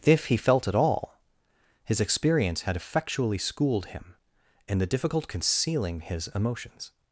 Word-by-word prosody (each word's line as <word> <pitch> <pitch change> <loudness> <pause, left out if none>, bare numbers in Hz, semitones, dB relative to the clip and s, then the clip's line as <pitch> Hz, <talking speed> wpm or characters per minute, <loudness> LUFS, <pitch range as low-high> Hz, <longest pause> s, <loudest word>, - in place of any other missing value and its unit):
If 155 +1 +6
he 120 - +3
felt 130 +4 +3
at - - -1
all, - - +1 0.6
his - - 0
experience 150 - +2
had 95 -3 -3
effectually 120 - -2
schooled 115 -3 -1
him 90 0 -15 0.5
in 100 -1 -1
the 95 - 0
difficult 155 - -1
concealing 90 - +1
his 80 0 -6
emotions. 110 +3 -5
115 Hz, 145 wpm, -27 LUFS, 90-150 Hz, 0.6 s, If